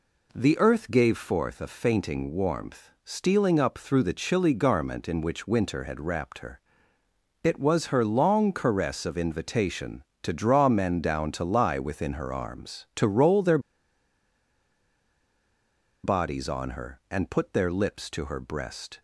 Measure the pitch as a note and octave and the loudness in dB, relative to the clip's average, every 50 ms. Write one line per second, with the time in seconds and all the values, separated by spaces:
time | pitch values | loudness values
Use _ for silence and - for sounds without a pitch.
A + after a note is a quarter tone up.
0 | _ _ _ _ _ _ _ G#2 A2+ C#3+ D#3+ - G#3 A3 A#3+ A3 - - B2+ B2+ | _ _ _ _ _ _ _ 2 2 2 4 6 4 4 4 4 -2 2 4 4
1 | A#2+ A#2 G2+ - - - G#2 E2+ C2+ A#1 A#1 - D#2 C#2+ - - - B2 A#2 G2+ | 4 4 2 0 -2 -2 -2 -2 -2 -4 -6 -10 -12 -12 -10 -2 0 2 2 2
2 | F2 - D2 C2+ C2+ C#2 D2+ F#2 G2 F2+ C#2+ A#1 G#1 G1+ - - - - _ _ | 0 -2 -4 -4 -4 -4 -2 -2 -2 -2 -2 -4 -8 -12 -16 -18 -20 -20 _ _
3 | _ - - - - F#3 F#3+ G#3 G3+ F#3 E3+ D3+ C3+ A#2 _ - - - C#3 C3+ | _ -14 -14 -2 2 4 4 4 4 4 4 4 4 2 _ -4 -4 2 2 2
4 | G#2 F2+ D#2+ - - - F3+ F#3 F3+ D#3+ C3+ G2 D3 C3 A2 E2+ C#2+ C2 B1 A#1+ | 4 2 -2 -4 -2 0 0 2 4 2 2 4 4 2 4 2 0 -2 -6 -6
5 | - - E2 E2 D#2 E2+ D#2+ - - - G#2+ A#2 G2 - - C#2 C2 C#2 C2 B1 | -4 -4 -2 -2 -2 -2 -4 -4 -4 0 0 0 0 0 -4 -8 -6 -6 -8 -6
6 | D2 E2+ F2 D#2+ C#2 _ - - - A#1+ A#1+ _ _ _ _ _ _ _ _ _ | -6 -4 -4 -4 -6 _ -12 -14 -14 -14 -14 _ _ _ _ _ _ _ _ _
7 | _ _ _ _ _ _ _ _ - D#3+ E3+ - C#3 D3 E3 E3+ - - - B2+ | _ _ _ _ _ _ _ _ -2 -2 0 2 2 2 2 2 0 2 2 2
8 | A2+ G#2+ G#2+ B2 D3 F#3 G#3 G#3+ G#3+ G3+ F3+ - - C3 G#2 F#2+ E2+ C#2 C#2 - | 2 2 2 4 4 4 4 4 2 0 0 0 0 0 2 2 0 -2 -4 -4
9 | - F2+ D2+ F2 E2+ E2 D#2 E2 D#2+ - - A#2+ G2+ F2 - - C2+ A#1 A1+ B1 | -6 -4 -2 0 -2 -2 -2 -4 -8 -2 -2 0 0 0 -2 -6 -10 -10 -12 -14
10 | - _ _ _ - - F2 D2 G2+ A2+ C3 C#3+ C#3+ C3+ A#2 G2+ F#2+ F2+ F2 F2 | -18 _ _ _ -6 -6 -4 -2 2 4 4 6 6 6 4 4 2 2 0 0
11 | D#2 E2+ D#2 D2+ D#2 D#2 D#2+ - F2 F2 G2+ A#2+ A#2+ F2+ C#2+ C2+ C2+ D2 C#2+ - | 0 0 0 0 -2 -4 -4 -4 -4 0 2 2 2 2 0 -2 -4 -6 -6 -4
12 | E2 C#2 C#2 C#2+ C2+ B1+ C2 C2 B1 A1+ A#1+ - - - - - - _ _ - | -6 -6 -4 -6 -6 -6 -6 -6 -8 -8 -12 -14 -16 -16 -16 -18 -18 _ _ 0
13 | B2+ G#2+ G2 A#2 C#3+ E3+ F#3+ G#3 F#3 F3+ D#3+ D3 - _ _ _ _ _ _ _ | 0 2 4 4 4 4 4 2 2 2 2 2 0 _ _ _ _ _ _ _
14 | _ _ _ _ _ _ _ _ _ _ _ _ _ _ _ _ _ _ _ _ | _ _ _ _ _ _ _ _ _ _ _ _ _ _ _ _ _ _ _ _
15 | _ _ _ _ _ _ _ _ _ _ _ _ _ _ _ _ _ _ _ _ | _ _ _ _ _ _ _ _ _ _ _ _ _ _ _ _ _ _ _ _
16 | - - G2+ F2+ E2+ D2+ D2 C2+ C2+ D#2+ C#2+ C2 C2 C2 C2 C#2 B1 B1 C2 _ | -2 0 0 0 0 -2 -4 -6 -4 -4 -4 -4 -4 -6 -8 -8 -10 -12 -14 _
17 | _ _ F#2+ G2 F2 - - - E3 _ - A2+ F#2 F2 F2 F#2+ G#2 F#2 _ - | _ _ -4 -4 -4 0 -2 -2 -2 _ -2 0 0 0 0 0 -2 -2 _ -8
18 | - - - - D2 C#2 C#2+ C2+ B1+ - D2+ D2 B1+ A#1+ - - - - - - | -14 -10 -8 -8 -6 -6 -8 -10 -8 -6 -6 -6 -6 -8 -12 -16 -16 -18 -18 -20